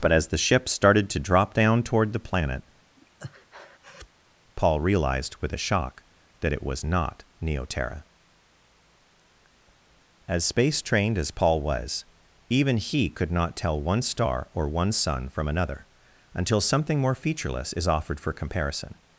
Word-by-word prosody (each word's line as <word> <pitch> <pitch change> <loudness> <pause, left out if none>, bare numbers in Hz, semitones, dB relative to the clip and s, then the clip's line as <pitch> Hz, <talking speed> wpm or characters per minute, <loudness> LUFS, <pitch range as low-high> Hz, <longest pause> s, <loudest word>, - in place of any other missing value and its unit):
But - - +3
as 80 -1 +5
the - - -2
ship - - +4
started 100 0 +5
to - - -1
drop 95 +1 +3
down 110 +1 +5
toward 110 -2 +2
the 120 - -3
planet, 90 -12 -3 1.9
Paul 75 -1 +2
realized 75 -7 0
with - - -5
a - - -3
shock - - -2 0.4
that - - 0
it - - -4
was - - -5
not 85 +4 -2 0.2
Neoterra. 75 -6 -5 2.3
As 85 0 0
space 120 - +3
trained 110 -1 +1
as 75 - -1
Paul 80 -1 +2
was, 75 0 -3 0.5
even 135 0 +3
he 120 - 0
could 75 - -4
not 85 -1 -1
tell 75 -3 -2
one 90 +11 0
star 125 - -1
or 75 - -2
one 85 +6 0
sun 80 - 0
from 75 +2 -5
another 85 +4 -3 0.5
until 105 +4 +1
something 140 - +2
more 130 0 +2
featureless 75 - -4
is 85 +1 -3
offered 80 -1 -1
for - - -4
comparison. 70 - -5
90 Hz, 145 wpm, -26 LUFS, 80-110 Hz, 2.3 s, as